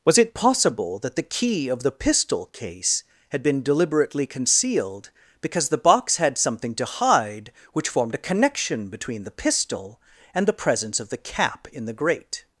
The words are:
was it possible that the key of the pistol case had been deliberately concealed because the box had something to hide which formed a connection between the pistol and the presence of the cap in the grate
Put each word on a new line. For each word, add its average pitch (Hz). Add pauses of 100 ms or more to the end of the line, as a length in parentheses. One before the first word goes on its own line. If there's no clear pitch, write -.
was 160
it 226
possible 110
that 123
the 165
key 208
of 123
the 135
pistol -
case 92 (260)
had 131
been 139
deliberately 147
concealed 123 (300)
because 165
the 156
box 214
had 147
something 117
to 127
hide 110 (220)
which 156
formed 117
a -
connection 185
between 107
the 98
pistol 107 (340)
and 190
the 208
presence 110
of 107
the -
cap -
in 120
the 113
grate 147 (160)